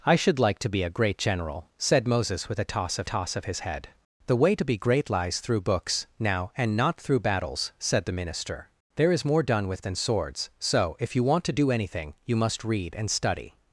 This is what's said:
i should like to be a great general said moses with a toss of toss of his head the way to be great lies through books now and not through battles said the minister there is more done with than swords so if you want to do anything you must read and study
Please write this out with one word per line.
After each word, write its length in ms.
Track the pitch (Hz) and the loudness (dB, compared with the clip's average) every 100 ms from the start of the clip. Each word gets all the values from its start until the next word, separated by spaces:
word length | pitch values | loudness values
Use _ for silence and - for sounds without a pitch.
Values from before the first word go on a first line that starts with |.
i 120 | - | 4
should 240 | 165 - 139 | 4 4 4
like 180 | 110 98 | 2 2
to 100 | 110 | -2
be 120 | 98 | 0
a 80 | 87 | -2
great 300 | 85 107 95 | 0 0 2
general 500 | 117 92 80 73 - _ | 0 0 -2 -8 -12 _
said 300 | - 147 117 | 2 2 4
moses 420 | 120 110 90 - | 0 0 -4 -4
with 80 | 107 | -4
a 80 | |
toss 320 | 101 110 90 - | -2 -2 -4 -4
of 120 | |
toss 320 | 95 110 92 | -4 -4 -4
of 120 | 110 101 | -6 -6
his 160 | 90 | -6
head 260 | 90 76 - _ _ _ - | -6 -8 -12 _ _ _ 0
the 80 | 123 | 4
way 180 | 165 | 4
to 100 | 208 | 4
be 140 | 139 113 | 0 0
great 320 | 120 131 - | 2 2 2
lies 300 | 95 90 - | -2 0 -4
through 220 | - 113 | -2 0
books 440 | 92 90 - - - _ | 2 0 0 -6 -6 _
now 320 | 110 92 90 - | -2 0 -4 -2
and 200 | 117 107 | 0 2
not 260 | 143 - | 0 -2
through 200 | - 131 | 0 2
battles 520 | 104 95 87 - - _ | 2 0 -2 -4 -6 _
said 260 | - 117 92 | -2 0 0
the 140 | 92 | -4
minister 500 | 85 - - 87 - _ _ - | -4 -6 -8 -10 -12 _ _ 0
there 140 | 165 | 2
is 140 | 170 147 | 4 2
more 160 | 156 | 0
done 260 | 135 110 95 | 2 0 0
with 160 | 92 | -4
than 160 | 101 92 | -4 -4
swords 540 | - 107 71 - - _ | 0 0 -2 -6 -10 _
so 380 | - 131 87 - | 0 2 0 -2
if 160 | 117 127 | -2 0
you 80 | |
want 180 | 123 170 | 2 2
to 140 | - 139 | 0 2
do 140 | 139 | 2
anything 420 | 117 98 87 76 - | 2 -2 -6 -8 -12
you 120 | - 113 | -2 0
must 260 | 110 - | 2 -2
read 320 | 110 110 85 | -2 -2 -2
and 160 | - 110 | -4 -4
study 440 | - 110 87 55 _ _ | 0 0 -2 -6 _ _